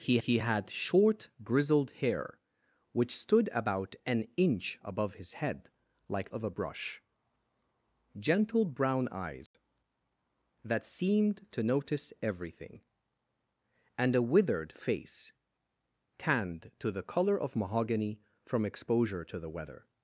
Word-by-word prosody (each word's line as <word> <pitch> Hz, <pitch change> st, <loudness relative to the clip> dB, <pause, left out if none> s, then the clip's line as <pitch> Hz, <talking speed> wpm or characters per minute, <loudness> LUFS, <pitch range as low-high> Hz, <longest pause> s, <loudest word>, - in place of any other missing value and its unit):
He 125 Hz, -2 st, +4 dB
he 120 Hz, +1 st, +3 dB
had 110 Hz, -4 st, 0 dB
short 210 Hz, +4 st, +4 dB
grizzled 140 Hz, +3 st, +3 dB
hair, -, -, -2 dB, 0.5 s
which 120 Hz, 0 st, +1 dB
stood 220 Hz, 0 st, +4 dB
about 100 Hz, -4 st, -1 dB
an 115 Hz, -3 st, 0 dB
inch 180 Hz, -, +2 dB
above 100 Hz, +1 st, -3 dB
his 95 Hz, -4 st, -9 dB
head -, -, -4 dB, 0.4 s
like -, -, -4 dB
of -, -, -7 dB
a -, -, -2 dB
brush, -, -, -6 dB, 1.2 s
gentle 215 Hz, -, +3 dB
brown 130 Hz, -4 st, +1 dB
eyes, 80 Hz, -9 st, -8 dB, 1.1 s
that -, -, 0 dB
seemed 205 Hz, +1 st, +1 dB
to 115 Hz, -, -1 dB
notice 140 Hz, +4 st, 0 dB
everything, 90 Hz, -6 st, -6 dB, 1.2 s
and 125 Hz, +1 st, +3 dB
a 125 Hz, -, +5 dB
withered 125 Hz, -, +3 dB
face, -, -, -4 dB, 0.9 s
tanned 85 Hz, -2 st, -1 dB
to -, -, -1 dB
the -, -, -6 dB
colour 200 Hz, +3 st, +2 dB
of 140 Hz, -2 st, -4 dB
mahogany 110 Hz, 0 st, 0 dB, 0.3 s
from 120 Hz, -4 st, 0 dB
exposure 105 Hz, -3 st, 0 dB
to 85 Hz, +3 st, -8 dB
the 80 Hz, -1 st, -9 dB
weather. 80 Hz, -3 st, -10 dB
120 Hz, 125 wpm, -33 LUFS, 100-150 Hz, 1.2 s, a